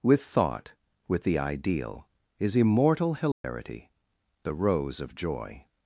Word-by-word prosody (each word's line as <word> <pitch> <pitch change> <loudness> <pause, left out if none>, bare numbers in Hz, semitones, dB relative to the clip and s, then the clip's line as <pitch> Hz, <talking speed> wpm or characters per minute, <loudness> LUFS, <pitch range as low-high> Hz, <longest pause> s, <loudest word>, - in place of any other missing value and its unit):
With 140 +4 +6
thought, - - -1 0.4
with 90 -2 0
the 85 -4 +1
ideal, 70 0 -4 0.3
is 105 0 0
immortal 145 +9 +5
hilarity, 135 - -6 0.5
the 75 - -5
rose 80 -8 0
of - - -9
joy. - - -7
95 Hz, 125 wpm, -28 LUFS, -, 0.5 s, With